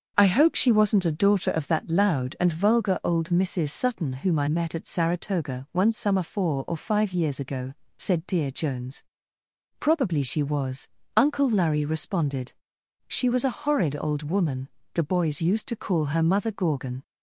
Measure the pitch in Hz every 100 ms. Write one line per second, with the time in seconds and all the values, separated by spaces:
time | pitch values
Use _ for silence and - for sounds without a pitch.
0 | _ - 196 196 320 - 254 214 214 202
1 | 175 156 202 202 - - - 160 170 170
2 | 202 143 127 - 180 160 208 233 202 180
3 | 175 170 165 175 190 - 151 - 254 -
4 | 143 131 185 160 143 165 165 160 - -
5 | 165 170 - 185 143 127 135 - 214 220
6 | 208 196 175 - 180 139 - 160 - 208
7 | 214 180 160 139 135 131 127 - - _
8 | - 170 - 180 143 - 151 127 123 -
9 | _ _ _ _ _ _ _ _ 294 320
10 | 208 151 131 156 143 147 135 131 - -
11 | - - 285 - 277 208 165 151 147 160
12 | - 185 147 135 123 _ _ _ _ _
13 | _ - 247 240 254 - 294 294 160 143
14 | 151 147 147 196 165 131 131 - - -
15 | 151 180 165 143 165 214 - 233 - 170
16 | 147 156 160 196 220 208 175 139 127 123
17 | _ _